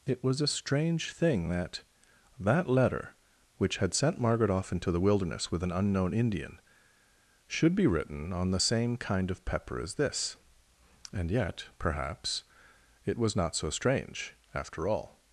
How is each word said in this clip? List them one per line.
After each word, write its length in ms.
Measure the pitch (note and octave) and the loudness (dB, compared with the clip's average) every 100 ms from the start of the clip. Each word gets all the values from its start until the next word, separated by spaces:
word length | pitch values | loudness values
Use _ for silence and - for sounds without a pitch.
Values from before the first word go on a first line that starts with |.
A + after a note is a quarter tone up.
It 180 | - B2+ | -4 -2
was 180 | C3 C3+ | 0 2
a 60 | C#3+ | 0
strange 640 | - - C#3 E3 E3 - | -2 0 0 2 0 -4
thing 360 | - E3 A2 E2 | 0 2 2 0
that 340 | F2 F2 - - _ _ _ _ - | -2 -4 -8 -16 _ _ _ _ -2
that 280 | F#2+ C3+ - | 2 2 4
letter 480 | B2+ A#2+ - - - _ _ _ _ | 4 4 2 -6 -16 _ _ _ _
which 200 | G2 - | 0 2
had 160 | F#2 | 0
sent 260 | - C#3 - | 2 0 2
Margaret 300 | A#2 A#2 G#2 | 2 4 4
off 220 | F#2+ - | 2 0
into 200 | F2 - | -2 0
the 80 | F2 | 2
wilderness 520 | G2 G#2 F2+ A1+ - | 4 4 0 -4 -4
with 100 | F2 | -2
an 100 | F2+ | -2
unknown 420 | F2 G2+ F#2+ F#2 | 0 2 2 2
Indian 460 | A2 A#2+ F#2+ C#2 - _ _ _ _ _ _ _ _ | 2 0 0 -6 -14 _ _ _ _ _ _ _ _
should 300 | _ - D#3+ | _ 2 2
be 100 | F#3+ | 4
written 480 | E3 D#2+ - D2 D#2+ | 4 2 -2 -8 -6
on 180 | F2+ F#2 | -2 0
the 80 | F#2 | 2
same 400 | - A#2 A#2+ A#2+ | 2 0 0 -2
kind 340 | - F#2+ F#2 | -2 0 0
of 140 | F#2 | -4
pepper 360 | - D#2 - B1 | -4 -4 -4 -8
as 140 | E2 | -6
this; 420 | - C#3+ - - - _ _ _ _ _ _ - | -2 -2 -2 -6 -10 _ _ _ _ _ _ -10
and 180 | G#2 E2 | -4 -2
yet, 360 | A2+ F2 - - _ | 0 -2 -6 -16 _
perhaps, 680 | E2+ C#2+ C2+ F#2 - - - - - _ _ _ | -2 -2 -6 -6 -6 -6 -10 -20 -20 _ _ _
it 120 | - G#2+ | -6 0
was 180 | A2+ | 0
not 200 | G2+ E2 | 0 -2
so 160 | - D#2+ | -2 -4
strange, 640 | - B2 B2+ - - - - _ | -2 0 0 -4 -12 -12 -14 _
after 320 | C#2 C#2 - E2+ | -10 -8 -6 -2
all. 320 | G2 - - _ | -2 -4 -20 _